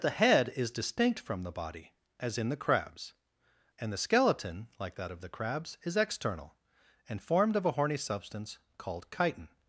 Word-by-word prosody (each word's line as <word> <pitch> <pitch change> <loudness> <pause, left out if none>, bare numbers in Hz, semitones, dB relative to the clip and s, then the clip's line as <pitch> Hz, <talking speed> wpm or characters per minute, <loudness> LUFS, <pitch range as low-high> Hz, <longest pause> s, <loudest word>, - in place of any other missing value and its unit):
The - - +3
head - - +6
is 120 -3 -1
distinct 220 - +1
from 90 - -6
the 90 - -7
body, 80 0 -9 0.3
as 120 -2 -3
in 115 0 -1
the 145 - -2
crabs, - - 0 0.6
and 110 -2 -5
the - - -5
skeleton, 155 - +3
like 95 -2 -7
that 90 -2 -7
of 90 -2 -12
the 90 - -11
crabs, 150 - -5
is 170 0 -4
external, 105 - -1 0.5
and 100 - -7
formed 200 - +4
of 205 -3 +1
a 175 - +4
horny 145 0 +1
substance 110 -3 -6 0.2
called - - -8
chitin. - - 0
115 Hz, 180 wpm, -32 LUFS, -, 0.6 s, head